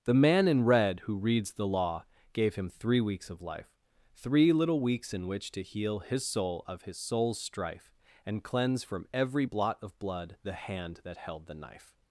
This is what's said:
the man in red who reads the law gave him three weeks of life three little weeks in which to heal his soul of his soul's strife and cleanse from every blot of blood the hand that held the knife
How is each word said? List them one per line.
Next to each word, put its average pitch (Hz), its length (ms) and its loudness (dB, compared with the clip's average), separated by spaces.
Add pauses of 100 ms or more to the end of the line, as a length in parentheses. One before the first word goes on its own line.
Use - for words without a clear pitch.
the 120 100 4
man 160 320 6
in 139 160 4
red 110 380 4
who 107 140 -4
reads 107 380 0
the 104 140 -4
law 90 380 0 (280)
gave 110 220 0
him 92 140 -4
three 120 320 2
weeks 104 280 -2
of 85 120 -12
life 80 260 -10 (480)
three 151 380 4
little 160 260 2
weeks 123 340 0
in 90 140 -4
which 98 240 -6
to 95 120 -8
heal 104 360 -4
his 131 260 -4
soul 90 400 -2
of 90 180 -10
his 92 140 -12
soul's 117 420 -2
strife - 540 -8 (320)
and 107 180 -4
cleanse 127 400 0
from 90 300 -8
every 131 320 0
blot 104 380 -2
of 101 180 -14
blood 90 440 -8
the 95 100 -6
hand 90 500 -10
that 87 140 -12
held 80 300 -12
the 80 80 -14
knife 71 420 -18 (140)